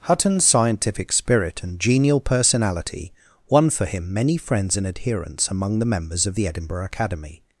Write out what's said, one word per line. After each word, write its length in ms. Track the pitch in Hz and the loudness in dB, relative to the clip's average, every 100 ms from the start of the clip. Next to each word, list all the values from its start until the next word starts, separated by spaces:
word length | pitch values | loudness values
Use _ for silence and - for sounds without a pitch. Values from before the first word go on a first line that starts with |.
Hutton's 380 | - 175 202 190 | 2 2 2 4
scientific 680 | - 120 117 107 - 104 95 | 4 4 4 0 -2 -4 -4
spirit 500 | - - 120 82 - | -4 2 0 0 -6
and 180 | 90 87 | -10 -2
genial 400 | 104 127 143 143 | 2 4 4 2
personality 920 | - 127 123 120 107 85 - - 82 - _ _ _ | 2 2 2 2 0 -2 -6 -10 -12 -16 _ _ _
won 200 | 143 156 | 4 4
for 160 | - | 0
him 260 | 95 95 85 | -2 -4 -4
many 240 | 98 135 | 0 0
friends 400 | 165 - 110 95 | 0 0 -2 0
and 120 | 101 95 | -2 -2
adherents 600 | 92 127 107 80 73 - | -4 -4 -4 -6 -4 -2
among 280 | 95 98 107 | 0 0 0
the 80 | |
members 400 | 117 98 80 87 | 0 0 -2 -2
of 80 | 101 | -2
the 140 | 95 95 | 0 -2
Edinburgh 380 | 82 82 90 | -4 -6 -6
academy. 580 | 95 - 110 82 76 78 _ _ | -6 -4 -4 -4 -10 -18 _ _